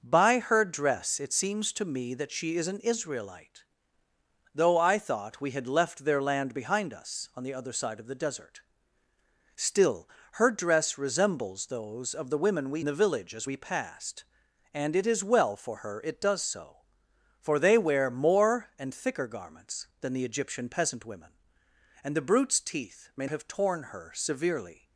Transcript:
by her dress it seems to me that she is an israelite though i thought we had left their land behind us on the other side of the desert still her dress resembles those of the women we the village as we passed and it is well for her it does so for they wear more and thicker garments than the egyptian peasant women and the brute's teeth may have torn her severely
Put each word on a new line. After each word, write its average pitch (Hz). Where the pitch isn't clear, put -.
by 185
her 220
dress 143
it 143
seems 202
to 214
me 127
that 139
she 165
is 165
an 196
israelite 120
though 170
i 175
thought 110
we 139
had 123
left 151
their 143
land 139
behind 160
us -
on 127
the 135
other 127
side 113
of 110
the 131
desert -
still 139
her 233
dress 170
resembles 139
those 117
of 131
the 147
women 156
we 156
the 147
village 143
as 113
we 135
passed -
and 151
it 196
is 220
well 190
for 110
her 104
it 156
does 202
so -
for 147
they 202
wear 143
more 196
and 135
thicker 147
garments 92
than 131
the 127
egyptian 123
peasant 156
women 95
and 147
the 156
brute's 196
teeth -
may 135
have 151
torn 185
her 82
severely 139